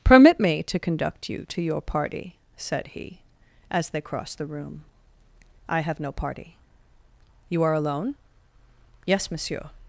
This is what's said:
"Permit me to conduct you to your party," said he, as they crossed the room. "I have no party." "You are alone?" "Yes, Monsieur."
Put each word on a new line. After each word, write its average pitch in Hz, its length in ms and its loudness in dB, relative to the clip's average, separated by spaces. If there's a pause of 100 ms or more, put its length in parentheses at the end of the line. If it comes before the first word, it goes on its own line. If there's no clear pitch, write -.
"Permit 269 360 10
me 160 240 0
to - 160 -6
conduct - 500 -4
you - 160 -8
to - 160 -8
your 156 200 -4
party," - 540 -6 (220)
said - 300 -8
he, - 340 -16 (480)
as 170 200 -2
they - 120 -6
crossed - 380 -10
the 151 80 -6
room. 147 380 -12 (840)
"I 165 140 -2
have 156 180 -6
no 143 120 -8
party." - 460 -10 (920)
"You 165 160 -2
are 160 100 2
alone?" 156 420 -2 (920)
"Yes, 190 240 0
Monsieur." - 400 -8 (180)